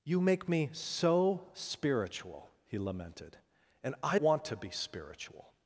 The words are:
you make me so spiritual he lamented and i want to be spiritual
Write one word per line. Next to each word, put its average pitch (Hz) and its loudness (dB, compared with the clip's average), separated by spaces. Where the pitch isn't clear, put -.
you 175 2
make 185 4
me 160 2
so 180 2
spiritual 95 -2
he 107 -4
lamented 92 -8
and 131 -4
i 170 2
want 156 4
to 110 -6
be 101 -10
spiritual - -12